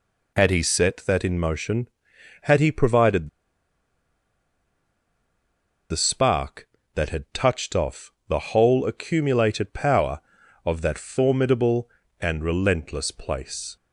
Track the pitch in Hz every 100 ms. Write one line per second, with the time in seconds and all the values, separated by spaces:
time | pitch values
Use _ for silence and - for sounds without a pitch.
0 | _ _ _ - 95 90 82 - 90 -
1 | - 95 95 90 82 78 - 110 123 _
2 | _ _ - - - 147 156 - 131 117
3 | 113 95 76 _ _ _ _ _ _ _
4 | _ _ _ _ _ _ _ _ _ _
5 | _ _ _ _ _ _ _ _ _ 82
6 | - - 131 78 71 - - _ _ -
7 | 73 80 - - 127 - - 92 69 -
8 | - _ _ 76 - 107 117 127 104 -
9 | - 160 143 123 113 - 101 - 147 120
10 | 69 71 _ _ _ _ 85 82 78 76
11 | - - 131 131 131 123 120 120 117 _
12 | _ _ 87 78 82 87 98 85 76 71
13 | - - - 67 64 - - - _